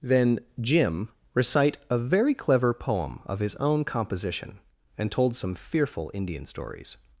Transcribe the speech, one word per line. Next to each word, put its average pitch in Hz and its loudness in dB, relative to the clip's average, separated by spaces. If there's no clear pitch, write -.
Then 123 4
"Jim" 113 2
recite 143 2
a 123 0
very 185 2
clever 127 2
poem 92 -4
of 98 -6
his 104 -2
own 151 0
composition, 101 -4
and 107 -2
told 127 2
some 92 -4
fearful 127 -4
Indian 87 -6
stories. - -8